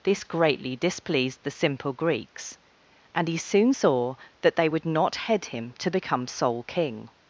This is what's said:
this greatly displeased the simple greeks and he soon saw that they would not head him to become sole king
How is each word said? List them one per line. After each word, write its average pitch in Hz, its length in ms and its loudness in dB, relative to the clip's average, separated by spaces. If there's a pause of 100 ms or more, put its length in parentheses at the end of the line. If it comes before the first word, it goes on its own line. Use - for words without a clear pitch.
this 190 200 0
greatly 147 520 0
displeased 131 680 -2
the 143 80 -4
simple 139 420 -2
greeks - 640 -4 (560)
and 165 140 0
he 165 100 -2
soon 220 360 4
saw 131 460 2 (260)
that 170 140 4
they 165 140 2
would 160 160 -2
not 160 320 0
head - 300 0
him 120 320 -8
to - 120 -2
become 156 360 -2
sole 120 380 0
king 117 440 -4 (220)